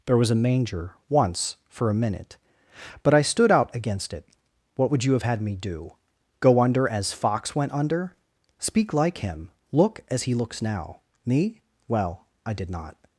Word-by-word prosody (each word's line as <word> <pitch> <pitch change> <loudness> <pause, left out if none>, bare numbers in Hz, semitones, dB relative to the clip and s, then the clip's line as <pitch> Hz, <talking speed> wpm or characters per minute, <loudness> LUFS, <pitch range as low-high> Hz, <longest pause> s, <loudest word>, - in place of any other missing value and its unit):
There 125 -2 +4
was 120 0 +4
a - - +4
manger, 115 -7 0
once, 140 -12 +1
for 115 - -2
a - - 0
minute.... 110 -3 -3 0.7
But 145 - +5
I 150 - +9
stood 230 +9 +4
out 180 - +5
against 110 -5 -5
it. - - -11 0.5
What 130 -1 +2
would 145 -5 +1
you 135 0 +3
have 125 - +1
had 115 -2 -1
me 105 -2 -4
do? 85 -4 -9 0.5
Go 125 -1 +7
under 130 +2 +3
as 105 -6 -1
Fox 105 +2 -2
went 140 -2 -2
under? 165 +5 -2 0.4
Speak 220 -6 0
like 155 +3 +2
him, 90 -3 -8 0.2
look 175 +10 +3
as 125 -2 -2
he 125 - -1
looks 120 -1 -4
now.... 105 -7 -5 0.3
Me? 170 - 0 0.3
Well, 100 -6 -2 0.2
I 110 - -4
did 95 -2 -8
not." 80 -3 -10
120 Hz, 180 wpm, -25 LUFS, 105-145 Hz, 0.7 s, I